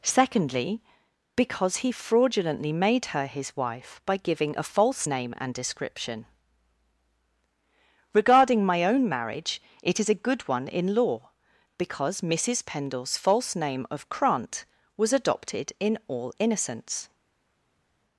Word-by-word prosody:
Secondly, 215 - +2 0.5
because 190 -7 +1
he 255 - 0
fraudulently 205 - +2
made 205 +8 +3
her 140 -2 -2
his 135 -1 -8
wife 125 -2 -6
by 195 -1 +1
giving 155 -5 -2
a - - -2
false 215 -1 +2
name 125 -5 -3
and 130 -1 -5
description. 120 -2 -6 1.9
Regarding 250 0 +7
my 175 -2 +3
own 245 +7 +4
marriage, 130 - -3 0.2
it 180 +3 +1
is 215 0 +1
a 210 -2 +2
good 260 +2 -1
one 130 0 -1
in 180 +5 -1
law, 245 0 +1 0.5
because 180 +1 -3
Missus 180 +9 +1
Pendle's 135 -3 -4
false 205 +5 +2
name 140 -6 -3
of 150 -2 -9
Krant - - 0 0.3
was 220 +5 +2
adopted 275 -2 -1
in 215 +2 0
all 125 -1 -6
innocence. 205 - -1
180 Hz, 125 wpm, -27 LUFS, 135-225 Hz, 1.9 s, Regarding